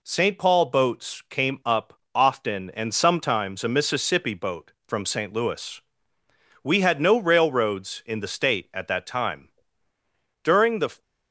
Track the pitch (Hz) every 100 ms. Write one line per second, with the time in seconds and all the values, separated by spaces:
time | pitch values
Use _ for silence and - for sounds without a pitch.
0 | - - 190 202 185 180 156 135 131 -
1 | - - _ - 131 131 120 110 - -
2 | _ 117 135 - 120 101 92 - 113 -
3 | 170 175 - 113 98 95 117 131 147 143
4 | - 175 131 98 101 85 _ _ _ 110
5 | 95 120 104 107 117 80 - - _ _
6 | _ _ _ _ _ _ 190 202 185 151
7 | 170 233 175 170 160 127 107 98 92 -
8 | - 110 98 - 139 104 - 95 92 92
9 | - 123 113 73 67 _ _ _ _ _
10 | _ _ _ _ - 190 226 220 135 -
11 | _ _ _